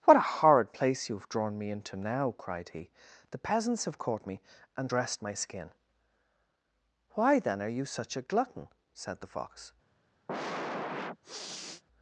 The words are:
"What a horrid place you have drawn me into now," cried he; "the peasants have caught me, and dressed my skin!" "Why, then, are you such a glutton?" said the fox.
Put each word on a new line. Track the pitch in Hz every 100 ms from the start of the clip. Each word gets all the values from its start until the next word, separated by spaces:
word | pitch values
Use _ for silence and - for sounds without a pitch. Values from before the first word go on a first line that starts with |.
"What | - 285
a | -
horrid | - 156 139 107
place | - 131 131 -
you |
have | 104 -
drawn | 117 107 104
me | 104
into | 104 -
now," | 95 104 127 135
cried | - - 87 87
he; | 80 - _ - - _
"the | -
peasants | - 220 226 233
have | 180 147
caught | - 110 98
me, | 95 _ - - -
and |
dressed | 131 123 120 -
my | 104
skin!" | 101 - 98 82 _ _ _ _ _ _ _ _ _ _ _ _ _ _
"Why, | - 247 285
then, | 123 101
are | 104
you | 120
such | 139 - - 139
a |
glutton?" | 123 208 262 - 71 _ _
said | - - 92
the | 95
fox. | - - - - _ _ _ _ _ - - - - - - - - - - - - - - - - _ _